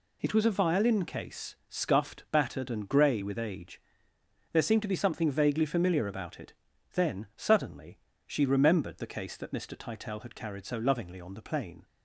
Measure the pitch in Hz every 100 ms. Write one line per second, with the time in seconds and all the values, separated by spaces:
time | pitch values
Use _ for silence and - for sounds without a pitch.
0 | _ _ 208 214 214 202 170 180 226 214
1 | 170 123 92 - - - _ - - 143
2 | 143 - - 151 123 135 127 110 101 139
3 | 147 113 101 101 113 95 87 - _ _
4 | _ _ _ _ _ 165 147 220 190 190
5 | 190 160 165 139 147 147 151 170 180 165
6 | 104 98 87 - - _ _ _ _ -
7 | 175 95 110 - - 214 117 80 78 -
8 | _ _ _ - 135 135 147 180 101 82
9 | 117 - 95 - - 123 - - - 113
10 | - 107 120 - 110 98 - 117 120 123
11 | 87 90 90 98 - 151 95 82 - _